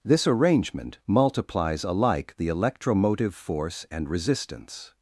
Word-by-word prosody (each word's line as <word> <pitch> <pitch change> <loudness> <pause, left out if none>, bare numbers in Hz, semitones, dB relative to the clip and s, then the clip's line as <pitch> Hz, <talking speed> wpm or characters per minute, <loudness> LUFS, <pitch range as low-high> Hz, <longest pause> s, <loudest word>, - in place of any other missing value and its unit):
This 155 +3 +4
arrangement 140 - +2
multiplies 95 - +1
alike - - 0
the 85 - -3
electromotive 105 +1 0
force 80 0 -6
and 80 -2 -6
resistance. 85 +1 -4
95 Hz, 110 wpm, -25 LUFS, 80-125 Hz, -, This